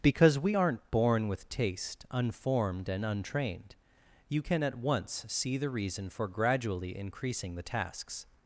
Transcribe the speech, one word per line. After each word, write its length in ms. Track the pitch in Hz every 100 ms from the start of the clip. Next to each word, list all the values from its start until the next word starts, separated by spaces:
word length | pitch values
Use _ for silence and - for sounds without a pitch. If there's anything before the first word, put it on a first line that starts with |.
Because 380 | 147 - 165 139
we 180 | 180
aren't 340 | 208 180 117 _
born 360 | 113 117 113 107
with 220 | 95 -
taste 560 | - 110 90 - - -
unformed 760 | 127 120 - 131 131 101 90 95
and 180 | 95
untrained 720 | 110 104 92 147 127 87 - - _ _ - - _
you 140 | 147
can 200 | - 170
at 160 | 143 127
once 480 | 127 123 87 - 113
see 280 | - 127 131
the 120 | 143
reason 400 | 123 98 95 95
for 180 | - 104
gradually 680 | 92 113 131 117 92 90
increasing 600 | 92 98 - 131 117 92
the 80 | 87
tasks. 640 | - 117 87 - - - - -